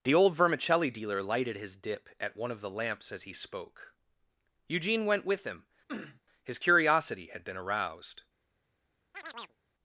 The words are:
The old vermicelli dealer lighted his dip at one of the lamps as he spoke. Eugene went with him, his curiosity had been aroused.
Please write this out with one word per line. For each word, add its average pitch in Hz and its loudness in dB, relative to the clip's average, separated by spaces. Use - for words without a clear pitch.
The 135 4
old 185 8
vermicelli 165 4
dealer 107 -2
lighted 113 0
his 98 -10
dip 104 -8
at 104 -6
one 113 -4
of 110 -8
the 101 -6
lamps 110 -4
as 98 -10
he 98 -14
spoke. - -12
Eugene 202 0
went 208 0
with 190 -2
him, 92 -10
his 123 -6
curiosity 156 4
had 87 -12
been 95 -8
aroused. 92 -4